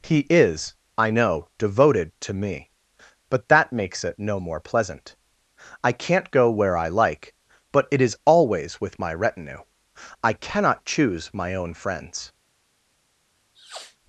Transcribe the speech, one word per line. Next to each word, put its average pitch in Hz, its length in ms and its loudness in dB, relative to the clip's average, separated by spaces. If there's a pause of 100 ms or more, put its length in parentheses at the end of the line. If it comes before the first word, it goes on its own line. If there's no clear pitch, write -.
He 151 280 0
is, 110 440 2 (220)
I 110 140 2
know, 110 460 0
devoted 104 540 2 (100)
to - 120 -10
me; 95 380 -8 (580)
but - 200 -4
that 156 220 6
makes 104 320 -6
it 85 140 -6
no 104 220 -4
more 82 200 -8
pleasant. 90 560 -4 (680)
I 123 80 2
can't 175 400 -2
go 123 180 4
where 101 260 2
I 82 120 -2
like, 87 480 -2 (360)
but 139 200 2
it 135 100 2
is 120 240 0
always 113 560 2
with 98 180 -8
my 87 140 -6
retinue. 82 460 -6 (640)
I 113 100 0
cannot - 520 -4
choose 95 480 -2
my 92 200 -6
own 87 220 -6
friends." - 580 -10 (1800)